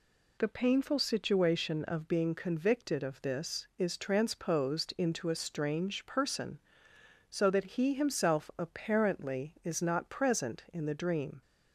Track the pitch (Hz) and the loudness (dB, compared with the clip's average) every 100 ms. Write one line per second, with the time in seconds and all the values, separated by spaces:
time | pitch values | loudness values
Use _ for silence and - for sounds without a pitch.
0 | _ _ _ _ 220 - 247 262 - 285 | _ _ _ _ -4 2 4 4 2 0
1 | - 220 - 196 170 170 - 156 - 165 | 2 0 2 4 4 4 0 -2 -2 -4
2 | 156 170 165 165 185 160 185 240 - 143 | 0 2 2 -2 -4 0 2 0 0 -4
3 | 139 135 139 131 165 - - - 180 - | -4 -6 -4 -4 -4 -8 -10 -4 -2 -2
4 | - 202 226 - - 160 131 156 - - | 0 2 2 -2 0 2 2 -2 -4 -2
5 | 170 165 165 160 - - 147 156 190 196 | 0 0 -2 -4 -4 -4 -2 0 -2 -6
6 | - - 277 - 127 147 _ _ - - | -4 -2 -2 -2 -6 -10 _ _ -20 -20
7 | - - _ - 196 196 - - 262 269 | -20 -20 _ 2 2 2 0 0 0 2
8 | 294 - 175 156 - - 170 - - 214 | 0 2 2 2 -2 -8 -8 -8 0 2
9 | 214 - 135 131 147 - 175 160 170 170 | 2 0 -4 -4 -6 -8 -6 -2 0 0
10 | - - 269 220 127 - - 175 151 151 | -4 0 2 2 -2 -6 -10 -6 -4 -2
11 | 175 165 139 143 _ _ _ | 0 0 -2 -10 _ _ _